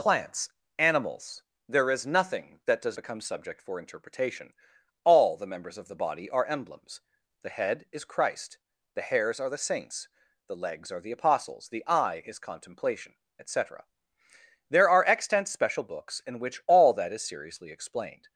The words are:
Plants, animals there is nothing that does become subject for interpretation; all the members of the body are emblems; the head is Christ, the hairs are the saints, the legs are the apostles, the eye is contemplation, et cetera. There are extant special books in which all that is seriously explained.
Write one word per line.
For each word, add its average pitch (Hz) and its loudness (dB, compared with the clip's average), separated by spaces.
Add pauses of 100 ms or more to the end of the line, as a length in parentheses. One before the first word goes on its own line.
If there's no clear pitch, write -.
Plants, - 0 (280)
animals 147 0 (240)
there 131 4
is 127 -2
nothing 147 -2
that 120 2
does 110 -4
become 113 -10
subject 85 -10
for 92 -8
interpretation; - -8 (500)
all 143 8
the 95 -10
members 87 -12
of 95 -16
the 92 -10
body 82 -4
are 127 0
emblems; - -8 (400)
the - -12
head 107 -4
is - -14
Christ, - -4 (360)
the - -6
hairs 113 -2
are 131 -4
the 143 -6
saints, 107 -8 (400)
the 98 -8
legs 85 -8
are 87 -8
the 104 -12
apostles, - 0
the 113 -8
eye 113 0
is 107 -16
contemplation, 95 -8 (240)
et - -18
cetera. - -6 (880)
There 175 6
are 180 8
extant 202 2
special - -2
books - -12
in 123 -10
which 120 -8
all 170 10
that 92 -2
is 110 -8
seriously 78 -12
explained. - -10 (100)